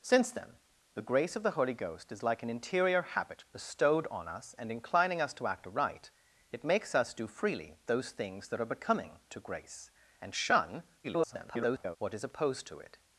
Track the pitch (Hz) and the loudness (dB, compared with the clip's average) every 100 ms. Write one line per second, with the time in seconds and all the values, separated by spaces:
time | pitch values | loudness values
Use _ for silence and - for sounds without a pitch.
0 | - 254 233 - - - _ _ _ - | 6 6 6 -4 -12 -20 _ _ _ -12
1 | 107 131 170 226 214 160 127 120 92 82 | 2 2 2 0 0 2 0 0 -6 -6
2 | - 104 117 117 117 117 - 185 185 180 | -12 -2 0 0 -2 -4 0 2 4 4
3 | - - - - - - - - 147 156 | 2 -2 -2 -10 -14 -14 -12 4 6 6
4 | 156 95 82 87 - - 113 117 - 175 | 2 -6 -6 -8 -10 -10 -6 -6 2 4
5 | 185 170 143 - 117 92 92 113 139 - | 6 4 -2 0 -2 -2 -4 -2 -2 -4
6 | - _ _ _ _ 120 151 202 - 139 | -18 _ _ _ _ -6 0 0 4 2
7 | 117 - 110 - 208 123 78 - - 120 | 2 -4 -8 -2 -2 -2 -8 -12 0 0
8 | 127 - 101 95 - 113 117 123 - 220 | 0 -6 -6 -8 -8 -4 -4 -4 0 0
9 | 85 - _ 110 - 85 - - - _ | 0 -16 _ -14 -8 -8 -8 -18 -18 _
10 | _ _ 98 - - 175 82 123 - _ | _ _ -8 -4 4 4 2 -8 -12 _
11 | 117 247 - 104 - 120 120 131 92 85 | -2 2 0 -2 -6 0 0 0 -4 -4
12 | 101 104 127 - 151 - - 76 - - | -6 -4 -8 -2 -2 -2 -8 -14 -16 -20
13 | _ | _